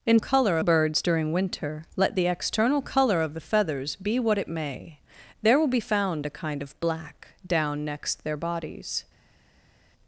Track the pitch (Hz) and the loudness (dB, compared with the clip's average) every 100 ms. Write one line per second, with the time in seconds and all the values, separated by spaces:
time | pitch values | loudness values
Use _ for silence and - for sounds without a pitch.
0 | - 226 - 269 233 165 175 160 156 151 | 4 2 4 2 4 2 4 4 4 0
1 | - 165 156 170 190 - 151 151 156 - | 0 0 2 0 -2 -4 -6 -8 -8 0
2 | 190 185 175 175 - - 233 294 - 269 | 0 2 0 -2 -4 0 2 0 0 2
3 | 262 175 156 156 - 214 175 139 143 - | 4 2 0 -4 0 0 2 -2 -6 -4
4 | 202 240 226 202 - 165 147 123 - 156 | -2 0 2 0 -2 -4 -4 -6 -12 -18
5 | _ - - - 214 277 311 240 - 208 | _ -20 -20 -2 4 4 4 0 0 0
6 | 196 156 147 - 156 147 139 - 165 160 | 0 -2 -6 -6 -6 -4 -8 -4 -4 -2
7 | 160 - - _ - 165 151 147 151 147 | -8 -18 -20 _ -2 0 0 -2 -4 -4
8 | - - - 151 170 170 - - - - | -6 -6 -6 -4 -4 -4 -6 -10 -8 -8
9 | - _ _ _ _ _ _ _ _ _ | -8 _ _ _ _ _ _ _ _ _